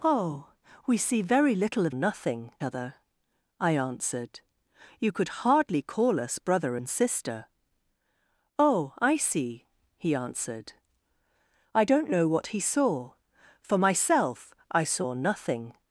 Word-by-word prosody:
"Oh, 190 Hz, -, 0 dB, 0.4 s
we 245 Hz, -3 st, +4 dB
see 225 Hz, +2 st, +1 dB
very 255 Hz, +6 st, +4 dB
little 210 Hz, 0 st, 0 dB
of 160 Hz, -, -2 dB
nothing 125 Hz, -, -3 dB
other," 130 Hz, 0 st, -6 dB, 0.6 s
I 165 Hz, -3 st, +3 dB
answered, 125 Hz, -2 st, -4 dB, 0.6 s
"you 220 Hz, -, +2 dB
could 190 Hz, -4 st, -3 dB
hardly 250 Hz, -, +4 dB
call 235 Hz, -, +1 dB
us 120 Hz, +2 st, -4 dB
brother 165 Hz, -9 st, 0 dB
and 120 Hz, +1 st, -6 dB
sister." 130 Hz, -, -1 dB, 1.1 s
"Oh, 250 Hz, -, +3 dB
I 280 Hz, +6 st, +4 dB
see," 125 Hz, -, -1 dB, 0.3 s
he 155 Hz, -4 st, 0 dB
answered. 120 Hz, -3 st, -6 dB, 1.0 s
I 220 Hz, -1 st, +5 dB
don't 295 Hz, +5 st, +3 dB
know 165 Hz, -2 st, +3 dB
what 160 Hz, 0 st, 0 dB
he 210 Hz, -, -4 dB
saw. 170 Hz, -, +1 dB, 0.5 s
For 200 Hz, -, 0 dB
myself, 195 Hz, -, +3 dB, 0.2 s
I 165 Hz, -1 st, +3 dB
saw 125 Hz, -4 st, -1 dB
nothing. 125 Hz, -, -3 dB
170 Hz, 130 wpm, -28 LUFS, -, 1.1 s, I